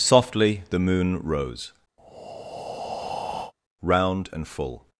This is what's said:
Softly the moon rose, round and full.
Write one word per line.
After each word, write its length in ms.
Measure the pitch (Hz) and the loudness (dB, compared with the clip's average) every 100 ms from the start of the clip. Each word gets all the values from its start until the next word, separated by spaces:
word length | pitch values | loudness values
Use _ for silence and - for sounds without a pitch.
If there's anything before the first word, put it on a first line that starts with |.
Softly 600 | - 127 120 107 107 101 90 | 8 6 6 2 2 2 -2
the 80 | 92 | 0
moon 400 | 92 92 90 90 | 2 4 2 0
rose, 520 | 78 73 65 57 - _ _ _ - - - - - - - - - - - - - - - _ _ _ | -2 -2 -2 -6 -14 _ _ _ -20 -20 -16 -14 -14 -12 -10 -10 -8 -8 -6 -6 -6 -6 -8 _ _ _
round 480 | 85 90 92 95 90 | 2 4 4 0 -6
and 160 | 80 78 | -8 -8
full. 380 | - 67 60 _ | -6 -6 -8 _